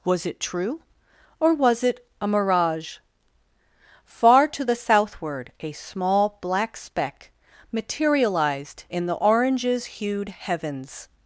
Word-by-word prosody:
Was 180 -1 0
it 175 - -6
true 205 - -4 0.6
or 320 0 +5
was 250 -6 +3
it 245 0 0
a 205 - -3
mirage? 180 -6 +1 1.1
Far 255 +5 +7
to 280 -1 -5
the 240 -2 +1
southward 205 - 0
a 155 - -7
small, 200 +5 -1
black 190 +5 -2
speck - - -7 0.4
materialized 220 - 0
in 175 0 -4
the 170 - -1
oranges 245 +3 +2
hued 205 -1 -5
heavens. 155 -8 -7
205 Hz, 115 wpm, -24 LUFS, 175-240 Hz, 1.1 s, Far